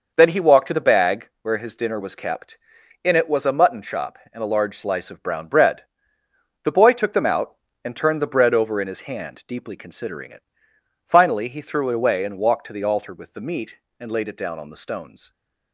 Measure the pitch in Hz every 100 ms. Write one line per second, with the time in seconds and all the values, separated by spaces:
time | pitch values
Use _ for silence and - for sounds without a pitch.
0 | _ - 165 185 165 135 - 160 135 104
1 | 90 107 - _ 110 107 113 - 117 110
2 | 95 - 92 78 - - _ _ _ _
3 | 180 170 160 147 139 143 170 117 - 87
4 | 67 _ _ 113 107 107 104 - 101 92
5 | - 87 - 80 82 156 113 - _ _
6 | _ _ _ _ _ _ 156 165 220 247
7 | 208 202 127 85 113 _ _ _ 120 120
8 | 156 156 143 135 120 117 110 104 95 92
9 | - 117 78 64 - 123 - 95 87 -
10 | 113 80 62 - _ _ _ _ _ _
11 | _ 175 180 107 120 143 - 151 131 117
12 | 123 95 101 98 110 113 - 104 104 104
13 | - 85 85 - 127 165 110 - _ _
14 | 120 113 107 - 92 80 76 76 - 104
15 | 73 53 - _ _ _ _